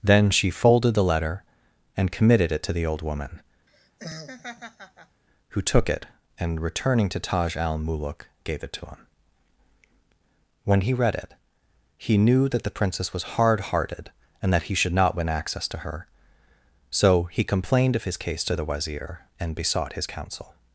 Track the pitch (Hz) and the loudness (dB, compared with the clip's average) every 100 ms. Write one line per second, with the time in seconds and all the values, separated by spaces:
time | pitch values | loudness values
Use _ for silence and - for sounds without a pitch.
0 | 104 104 101 - 95 - 120 120 120 107 | 6 6 6 4 0 4 6 6 4 2
1 | 92 80 80 90 _ _ _ _ _ - | 2 2 -2 -6 _ _ _ _ _ -2
2 | 92 - 110 117 82 78 - 85 82 78 | -2 4 6 6 4 0 -2 -2 -2 -4
3 | 78 73 71 - _ _ _ _ _ _ | -4 -6 -8 -12 _ _ _ _ _ _
4 | 175 311 - 254 247 233 233 _ 196 _ | -16 -14 -16 -16 -18 -16 -20 _ -20 _
5 | 165 _ _ _ _ - - 127 - 73 | -20 _ _ _ _ -6 4 4 4 -4
6 | - _ _ - 85 82 82 - 135 120 | -6 _ _ -6 -4 -2 -4 -4 0 2
7 | 98 - - 92 85 80 82 78 78 78 | 0 -2 -4 -2 -2 -2 -4 -2 -4 -4
8 | 73 73 - _ - 76 76 - - - | -6 -10 -18 _ -8 -8 -8 -12 -14 -18
9 | _ _ _ _ _ _ _ _ _ _ | _ _ _ _ _ _ _ _ _ _
10 | _ _ _ _ _ _ - 101 101 127 | _ _ _ _ _ _ 0 2 2 0
11 | 117 - - - _ _ _ _ _ _ | 0 0 -10 -20 _ _ _ _ _ _
12 | - 104 110 131 135 120 101 - 98 - | 2 4 6 4 2 0 -4 -2 -2 -2
13 | 95 90 - - 113 107 - 85 - - | -6 -8 -6 2 2 2 0 -2 -2 -8
14 | - _ _ _ 95 90 - 95 90 90 | -14 _ _ _ 0 0 0 -2 0 2
15 | 92 87 82 80 - - - 78 80 78 | 2 0 -2 -4 -6 -10 -8 -8 -8 -10
16 | - _ _ _ _ _ _ _ _ - | -14 _ _ _ _ _ _ _ _ 2
17 | 98 90 87 - - 98 - 127 131 120 | 6 4 2 -4 0 -2 2 2 4 0
18 | 95 - - 76 - 82 76 73 78 73 | -4 -6 -6 -6 -4 -4 -2 -4 -6 -8
19 | - 82 _ _ 85 80 82 - 76 - | -10 -14 _ _ -6 -4 -4 -4 -4 -8
20 | - - - - - _ _ | -10 -10 -12 -14 -18 _ _